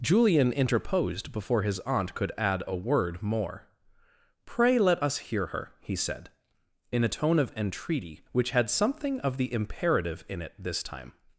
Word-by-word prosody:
Julian 165 - +5
interposed 130 - 0
before 110 +1 0
his 100 -2 -1
aunt 105 -8 -1
could 100 - -2
add 95 -3 +1
a 95 - -3
word 90 -4 0
more. 105 -4 -3 0.8
"Pray 245 +1 +4
let 180 -6 +5
us 145 -1 +1
hear 105 -6 -1
her," - - -7
he - - -5
said, - - -3 0.6
in 120 -1 +2
a 115 - +3
tone 160 +6 +2
of 140 -5 +2
entreaty 105 - -4
which 125 0 +1
had 120 -4 +3
something 275 +4 +1
of 130 -2 -1
the 130 -1 -2
imperative 105 - 0
in 95 -3 -6
it 80 - -9
this - - -3
time. 65 -2 -11
120 Hz, 170 wpm, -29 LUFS, 95-155 Hz, 0.8 s, Julian